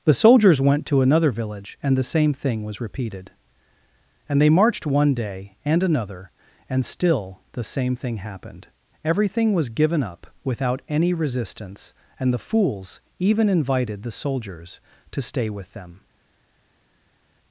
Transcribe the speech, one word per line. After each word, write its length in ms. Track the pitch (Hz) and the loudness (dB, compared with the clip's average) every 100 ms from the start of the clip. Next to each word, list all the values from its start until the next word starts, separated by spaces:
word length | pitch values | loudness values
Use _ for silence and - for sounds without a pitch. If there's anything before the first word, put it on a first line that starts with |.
The 120 | - | 4
soldiers 440 | 139 220 254 202 135 | 6 8 8 6 6
went 280 | 139 147 - | 4 2 2
to 140 | 139 | 2
another 280 | 131 160 160 | 4 4 2
village 480 | 110 107 104 98 - | 0 -6 -8 -14 -6
and 120 | 139 | 0
the 80 | 131 | 0
same 300 | 127 160 151 | 2 2 0
thing 300 | 135 139 110 | 0 -2 -2
was 180 | 107 104 | -6 -6
repeated. 500 | 113 - 117 98 92 _ _ _ _ _ _ _ _ _ - | -8 -6 -6 -8 -16 _ _ _ _ _ _ _ _ _ -2
And 140 | 143 | 4
they 80 | 151 | 6
marched 380 | 165 226 - 151 | 6 4 0 -2
one 260 | 143 147 | 2 2
day 400 | 117 107 95 98 _ | 0 -4 -8 -12 _
and 200 | 147 165 | 0 0
another, 480 | 185 143 101 92 95 _ _ _ _ | 2 0 -2 -10 -14 _ _ _ _
and 160 | 131 | -2
still 580 | 123 - 180 131 95 95 _ | -2 -2 0 0 -2 -14 _
the 120 | - | -10
same 320 | 117 - 127 | -6 -4 -2
thing 220 | 127 123 110 | -2 -4 -6
happened. 500 | 104 95 - 82 - _ _ _ | -8 -12 -14 -16 -20 _ _ _
Everything 480 | 156 170 208 - 226 | -2 0 0 0 0
was 160 | 190 127 | 0 -2
given 320 | 113 151 160 | 0 0 2
up 240 | 104 87 - _ | -2 -8 -20 _
without 380 | 131 120 127 131 - | -6 -2 -2 -4 -4
any 240 | 151 175 | 0 0
resistance 800 | 170 151 123 113 - 98 98 - _ _ _ | 0 -2 -2 -6 -8 -12 -12 -16 _ _ _
and 140 | 127 | -2
the 60 | 123 | -2
fools 600 | - 226 180 101 92 - _ _ | -2 0 0 -2 -10 -16 _ _
even 300 | 185 214 214 | 0 2 2
invited 520 | 180 131 131 117 101 | 2 0 0 -2 -6
the 100 | 113 | -8
soldiers 680 | - 143 135 104 85 85 - _ _ _ | -6 -4 -4 -6 -12 -16 -20 _ _ _
to 100 | - | -6
stay 280 | - 135 110 | -4 -4 -4
with 240 | 101 92 | -6 -12
them. 280 | 104 90 87 _ _ _ _ _ _ _ _ _ _ _ _ _ _ _ | -14 -16 -20 _ _ _ _ _ _ _ _ _ _ _ _ _ _ _